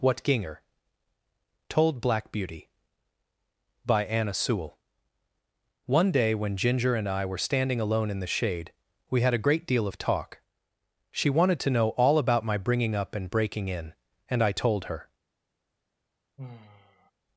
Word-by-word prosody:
WHAT 130 Hz, -1 st, +2 dB
GINGER 105 Hz, -, -1 dB, 1.1 s
TOLD 155 Hz, -5 st, +2 dB
BLACK 110 Hz, -3 st, -1 dB
BEAUTY 90 Hz, -7 st, -7 dB, 1.1 s
By 105 Hz, 0 st, +3 dB
Anna 110 Hz, -1 st, -1 dB
Sewell 95 Hz, -, -2 dB, 1.1 s
One 165 Hz, +9 st, +4 dB
day 115 Hz, -8 st, +3 dB
when 105 Hz, -2 st, -3 dB
Ginger 125 Hz, +3 st, +2 dB
and 110 Hz, -3 st, -2 dB
I 95 Hz, 0 st, -1 dB
were 95 Hz, -1 st, -4 dB
standing 130 Hz, +3 st, 0 dB
alone 110 Hz, 0 st, 0 dB
in 100 Hz, -, -4 dB
the 95 Hz, -, -5 dB
shade, 90 Hz, -3 st, -2 dB, 0.4 s
we 125 Hz, -2 st, +2 dB
had 125 Hz, 0 st, +3 dB
a 110 Hz, +1 st, -2 dB
great 160 Hz, +4 st, +2 dB
deal 120 Hz, -, +1 dB
of 95 Hz, -, -6 dB
talk; -, -, -3 dB, 0.7 s
she 145 Hz, -, +1 dB
wanted 170 Hz, +3 st, +3 dB
to 140 Hz, -, 0 dB
know 115 Hz, -3 st, +2 dB
all 140 Hz, +5 st, +5 dB
about 120 Hz, -5 st, +2 dB
my 105 Hz, -2 st, -1 dB
bringing 115 Hz, +1 st, 0 dB
up 100 Hz, 0 st, -3 dB
and 95 Hz, -3 st, -6 dB
breaking 110 Hz, -2 st, -1 dB
in, 80 Hz, -3 st, -6 dB, 0.3 s
and 120 Hz, -2 st, +1 dB
I 105 Hz, -2 st, +3 dB
told 105 Hz, -2 st, 0 dB
her. -, -, -8 dB
110 Hz, 150 wpm, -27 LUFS, 100-125 Hz, 1.1 s, all